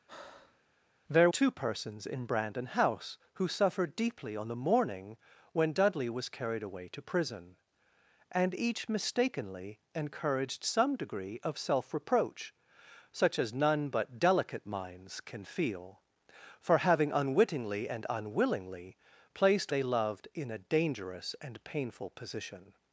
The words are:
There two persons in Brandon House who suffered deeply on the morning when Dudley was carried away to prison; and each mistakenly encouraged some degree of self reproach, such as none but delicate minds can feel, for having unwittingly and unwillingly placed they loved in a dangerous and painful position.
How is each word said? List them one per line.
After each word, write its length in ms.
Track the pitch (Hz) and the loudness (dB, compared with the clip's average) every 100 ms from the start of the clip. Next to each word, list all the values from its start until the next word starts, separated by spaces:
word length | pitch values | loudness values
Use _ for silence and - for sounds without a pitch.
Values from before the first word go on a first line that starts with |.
| _ - - - - _ _ _ _ _ _ | _ -18 -16 -20 -20 _ _ _ _ _ _
There 220 | 151 175 | 6 8
two 240 | - 269 | 6 2
persons 520 | - 120 104 113 107 | 2 -2 -2 -6 -8
in 220 | - 131 117 | -6 -6 -2
Brandon 400 | 117 110 113 127 | 0 0 -4 -2
House 500 | 226 175 104 - - _ | 2 4 2 -8 -16 _
who 120 | - 185 | -4 -4
suffered 480 | - 196 - 170 | 2 2 2 -4
deeply 420 | - 233 - 123 107 | -2 -4 -4 -8 -6
on 120 | 110 | -4
the 80 | 117 | -2
morning 640 | 139 240 180 95 98 113 _ - _ | 2 4 2 -4 -10 -16 _ -20 _
when 200 | 160 160 | 0 2
Dudley 380 | 156 202 170 120 | 4 4 4 -4
was 180 | 117 - | -4 -8
carried 360 | - 117 113 | -6 -4 -4
away 240 | 101 92 90 | -6 -8 -10
to 120 | - | -12
prison; 540 | - 180 143 104 87 90 _ _ _ _ _ _ _ | -2 0 0 -6 -14 _ _ _ _ _ _ _ _
and 260 | 185 185 180 | 0 0 0
each 300 | 233 220 - | -2 -2 -4
mistakenly 920 | 214 - - 254 - 101 95 95 107 _ | -2 -2 0 0 0 -6 -8 -10 -14 _
encouraged 680 | 165 147 - 156 135 131 - | -6 -6 -2 0 0 -2 -4
some 320 | - - 269 269 | -2 2 2 0
degree 420 | 131 104 95 110 | -4 -6 -6 -6
of 160 | 165 - | -6 -6
self 360 | - 139 - | 0 0 0
reproach, 600 | 151 - 247 131 - - _ _ _ - - _ | -6 2 2 2 -4 -14 _ _ _ -20 -20 _
such 260 | - - - | 2 2 2
as 160 | 117 | -2
none 360 | 123 151 151 147 | 2 2 2 0
but 280 | 127 - 120 | 0 -2 2
delicate 480 | 170 185 - 123 | 4 4 0 -8
minds 540 | 101 101 92 90 95 - | -6 -6 -8 -12 -14 -14
can 240 | - 110 | -12 -12
feel, 560 | 95 - 143 92 92 95 _ _ _ - - - | -8 -2 -2 -2 -10 -20 _ _ _ -20 -20 -12
for 160 | - 160 | 4 4
having 340 | 180 160 151 | 6 4 4
unwittingly 760 | 143 139 139 226 147 110 101 120 | 2 2 4 4 2 -2 -4 -4
and 160 | 117 107 | -6 -4
unwillingly 880 | 113 107 117 262 139 92 92 90 - _ _ _ | -4 -2 0 0 0 -4 -10 -12 -18 _ _ _
placed 400 | - 196 202 - | 2 4 4 0
they 120 | 139 | -2
loved 460 | 127 123 107 101 - - | 2 2 2 -2 -8 -8
in 160 | 131 | -6
a 80 | 107 | -8
dangerous 760 | 95 160 165 120 92 90 - - | 0 2 2 -2 -6 -8 -10 -10
and 220 | 139 110 | -12 -12
painful 460 | - 156 123 - 95 | -8 -4 -4 -6 -12
position. 640 | - 117 110 - 92 98 _ _ | -10 -10 -8 -10 -14 -18 _ _